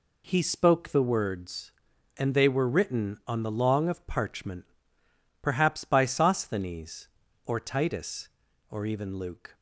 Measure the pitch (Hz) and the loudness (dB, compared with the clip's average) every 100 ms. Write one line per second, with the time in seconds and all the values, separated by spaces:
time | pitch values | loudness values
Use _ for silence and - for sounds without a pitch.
0 | _ _ - 185 160 - 175 170 - 143 | _ _ -2 -2 0 4 4 4 2 0
1 | 123 117 101 92 90 - - _ _ _ | 2 2 0 -4 -10 -16 -16 _ _ _
2 | _ - 139 135 139 131 127 143 202 123 | _ -4 0 4 4 4 2 2 2 0
3 | 101 104 - 117 110 110 127 139 170 165 | -2 -6 -6 -4 -2 0 2 2 2 -4
4 | - - 104 - 101 90 - _ _ _ | -4 -4 -4 -6 -8 -10 -14 _ _ _
5 | _ _ _ _ 147 127 156 - - 135 | _ _ _ _ -4 0 0 0 0 2
6 | 131 - 165 185 - 107 92 85 80 - | 2 2 2 0 -6 -6 -6 -8 -12 -16
7 | - _ _ _ - 117 - 135 160 90 | -20 _ _ _ -6 -6 -4 -2 -2 -4
8 | - - - _ _ _ _ 107 104 107 | -8 -12 -14 _ _ _ _ -6 -4 -4
9 | 101 95 92 85 - _ | -6 -6 -8 -10 -18 _